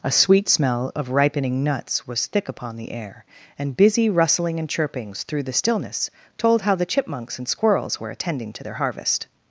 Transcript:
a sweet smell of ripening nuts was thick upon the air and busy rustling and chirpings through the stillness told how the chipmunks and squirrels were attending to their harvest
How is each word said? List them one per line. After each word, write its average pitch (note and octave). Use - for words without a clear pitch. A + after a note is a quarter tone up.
a -
sweet G3
smell B2+
of C3
ripening C3+
nuts -
was B2
thick -
upon A#2
the A2+
air A2
and C#3
busy A3
rustling E3+
and D#3+
chirpings B2
through D3
the B2+
stillness -
told A#3
how G3
the F3
chipmunks -
and B2+
squirrels F3
were A2
attending A2+
to -
their A2
harvest -